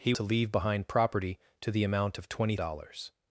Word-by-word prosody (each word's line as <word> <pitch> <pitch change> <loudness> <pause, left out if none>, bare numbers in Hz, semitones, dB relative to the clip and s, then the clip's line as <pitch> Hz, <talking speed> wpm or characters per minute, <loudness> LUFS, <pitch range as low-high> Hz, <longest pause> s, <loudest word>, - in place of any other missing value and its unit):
He 120 +1 +4
to 115 - -1
leave 115 +1 +2
behind 105 -2 +1
property 105 -6 +2 0.2
to 115 - -2
the 105 -1 +2
amount 100 -1 +1
of 90 - -12
twenty 110 -2 0
dollars. 80 -6 -6
105 Hz, 200 wpm, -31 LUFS, 95-115 Hz, 0.2 s, He